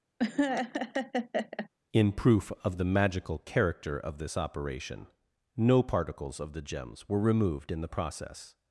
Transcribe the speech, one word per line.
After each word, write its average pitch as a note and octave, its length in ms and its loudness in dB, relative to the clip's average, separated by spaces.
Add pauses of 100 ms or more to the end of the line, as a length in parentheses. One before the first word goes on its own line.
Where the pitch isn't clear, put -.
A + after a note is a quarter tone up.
(1900)
In G#2 200 6
proof G#2+ 400 4 (100)
of F#2 140 -2
the F#2 80 0
magical F#2 540 0
character D#2+ 600 0
of D2+ 180 -8
this D#2 200 -6
operation, C#2 720 -6 (500)
no B2 260 6
particles D2+ 560 -2
of D2+ 140 -8
the D#2 80 -6
gems C2+ 480 -10
were G2+ 100 2
removed G#2+ 500 2
in E2 120 -2
the E2 120 -6
process. - 600 -8 (160)